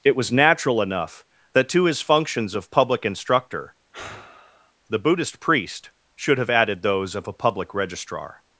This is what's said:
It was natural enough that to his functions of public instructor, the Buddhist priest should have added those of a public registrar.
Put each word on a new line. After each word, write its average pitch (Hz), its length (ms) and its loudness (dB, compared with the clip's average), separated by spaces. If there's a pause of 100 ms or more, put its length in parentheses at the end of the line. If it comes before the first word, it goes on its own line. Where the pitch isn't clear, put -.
It 139 120 4
was 117 160 -2
natural 135 500 2
enough 95 420 -6 (300)
that 131 160 2
to 175 160 4
his 160 160 0
functions 131 540 0
of 98 160 -8
public 127 340 2
instructor, 101 720 -4 (1120)
the 110 120 -4
Buddhist 151 400 -2
priest 120 500 -2 (240)
should 139 240 0
have 120 120 -2
added 107 320 2
those 98 340 -2
of 95 100 -6
a 101 80 -12
public - 400 -2
registrar. 87 680 -6 (160)